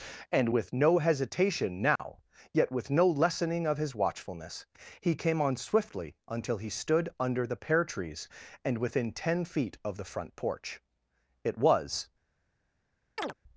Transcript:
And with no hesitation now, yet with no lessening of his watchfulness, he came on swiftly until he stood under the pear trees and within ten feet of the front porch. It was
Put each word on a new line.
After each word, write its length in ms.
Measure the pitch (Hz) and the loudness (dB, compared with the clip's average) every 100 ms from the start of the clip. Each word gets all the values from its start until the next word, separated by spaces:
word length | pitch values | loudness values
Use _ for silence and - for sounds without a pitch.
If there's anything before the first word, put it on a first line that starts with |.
| - - - | -14 -16 0
And 200 | 156 117 | 2 4
with 220 | 117 - | 2 0
no 280 | 123 151 175 | 4 4 6
hesitation 800 | 160 143 135 - 196 - 104 90 | 4 2 -2 2 0 2 -2 0
now, 380 | 127 147 - - _ _ - | 2 0 -2 -14 _ _ -2
yet 180 | 156 - | 0 2
with 180 | 127 113 | 0 0
no 160 | 143 185 | 4 4
lessening 640 | 147 165 - 165 170 160 | 4 2 2 -2 0 -2
of 80 | 147 | -2
his 180 | 151 | -4
watchfulness, 720 | 117 95 - - 87 80 - - _ - - | 0 0 0 -10 -10 -10 -14 -16 _ -20 -2
he 120 | 175 | 0
came 280 | 165 165 160 | 2 2 2
on 160 | 143 127 | 2 0
swiftly 580 | - 220 - 98 80 - - | 2 2 2 -8 -8 -12 -6
until 300 | 117 - 107 | -6 -2 -4
he 140 | 107 | -4
stood 400 | - - 160 165 - | -6 0 0 0 -4
under 260 | 127 123 120 | -2 0 -2
the 140 | 123 | -4
pear 240 | - 160 | 2 2
trees 460 | 165 - 85 76 - - - - | 2 -4 -6 -8 -14 -18 -20 -6
and 140 | 135 117 | -2 0
within 340 | 117 131 117 | 0 0 -2
ten 320 | - 165 170 | -2 -2 -2
feet 380 | 170 160 117 - | -2 -2 -4 -4
of 140 | 107 | -8
the 80 | 95 | -6
front 320 | 95 101 82 | -8 -8 -8
porch. 460 | - 113 76 - - _ _ _ _ _ _ | -6 -4 -4 -10 -14 _ _ _ _ _ _
It 120 | 117 110 | -6 2
was 520 | 147 104 73 - - _ _ _ _ _ _ _ _ _ _ - 302 - - | 4 4 2 -8 -10 _ _ _ _ _ _ _ _ _ _ -8 -8 -10 -18